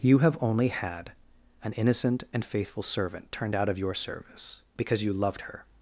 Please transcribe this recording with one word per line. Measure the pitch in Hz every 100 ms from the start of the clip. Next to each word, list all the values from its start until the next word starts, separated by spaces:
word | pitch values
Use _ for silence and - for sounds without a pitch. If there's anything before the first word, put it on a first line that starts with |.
You | 127 135
have | 160 -
only | 120 110 127
had | - 90 87 - - - - _ _
an | 110
innocent | 113 113 120 127 123 -
and | 120
faithful | - 104 101 -
servant | - - 92 - -
turned | - 110
out | 104 101
of | 95
your | 95
service, | 90 - - - - - - _ -
because | - 110
you | 107
loved | 95 101 -
her! | - - - -